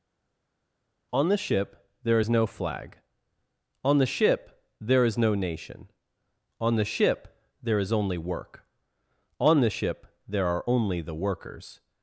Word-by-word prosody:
On 140 +6 +2
the 200 - +4
ship 100 - -3 0.2
there 115 -1 +4
is 110 0 +2
no 115 -1 +4
flag - - -7 0.8
on 140 +2 +4
the 135 -2 +5
ship - - +1 0.2
there 125 +2 +4
is 115 - 0
no 110 -3 +3
nation 90 -5 -6 0.7
on 115 0 +2
the 105 - +2
ship - - 0 0.2
there 115 -3 +1
is 100 +2 -1
only 100 -5 0
work 85 +1 -7 0.7
on 155 -2 +6
the 115 - +4
ship 105 - -3 0.2
there 95 -3 0
are 85 0 -1
only 110 -8 +1
the 80 0 -8
workers! 95 +1 -6
110 Hz, 145 wpm, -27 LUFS, 95-120 Hz, 0.8 s, on